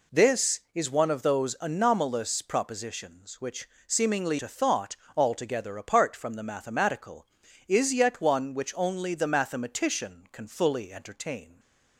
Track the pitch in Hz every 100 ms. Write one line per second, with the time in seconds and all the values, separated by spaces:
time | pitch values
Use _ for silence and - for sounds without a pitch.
0 | _ 135 240 262 - - _ 170 143 143
1 | 160 143 147 139 131 - 165 165 240 214
2 | 139 120 110 - - 131 - 107 113 -
3 | 92 85 98 - 127 - - _ _ -
4 | 226 202 175 151 127 - 269 139 98 -
5 | - - 131 117 117 120 104 101 - 233
6 | 156 - 120 110 107 101 - 120 196 135
7 | - 78 _ _ _ - - 196 269 254
8 | 247 247 156 135 135 135 135 - 180 185
9 | 180 170 156 147 131 131 120 - 320 -
10 | 101 85 90 - 107 - 165 135 92 95
11 | 98 98 165 120 80 85 _ _ _